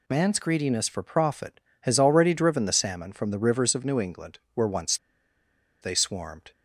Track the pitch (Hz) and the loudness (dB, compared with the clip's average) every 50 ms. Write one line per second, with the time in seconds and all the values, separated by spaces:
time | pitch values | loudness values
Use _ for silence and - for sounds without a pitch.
0 | _ _ 131 151 175 202 202 - - 165 165 156 147 139 123 113 - - - 101 | _ _ 0 0 2 2 0 -2 -2 -2 -2 0 0 0 0 -2 -2 -4 -6 -8
1 | 92 - - 165 160 151 131 - - - _ _ _ _ _ _ - 131 117 123 | -10 -2 0 0 0 0 -2 -6 -12 -14 _ _ _ _ _ _ -2 0 4 6
2 | 135 139 147 165 170 175 170 151 160 170 151 143 107 92 92 - - 101 92 87 | 6 6 6 6 6 4 2 2 2 2 2 2 -2 0 0 0 -2 -2 -6 -8
3 | 82 92 98 - - 104 101 101 110 117 117 127 127 113 - 127 127 135 139 123 | -10 -12 -8 -6 -4 -4 -2 0 2 2 2 2 2 0 0 -2 -2 -2 -2 -2
4 | 101 90 82 - 78 82 - - _ _ _ - 113 104 95 90 82 - - - | -2 -4 -8 -12 -16 -16 -18 -20 _ _ _ -2 -2 0 -2 -4 -4 -4 -6 -6
5 | _ _ _ _ _ _ _ _ _ _ _ _ _ _ _ _ - 95 90 - | _ _ _ _ _ _ _ _ _ _ _ _ _ _ _ _ -8 -4 -2 -2
6 | - - 104 92 82 82 78 78 _ - _ _ | -2 -2 -4 -10 -10 -12 -14 -16 _ -20 _ _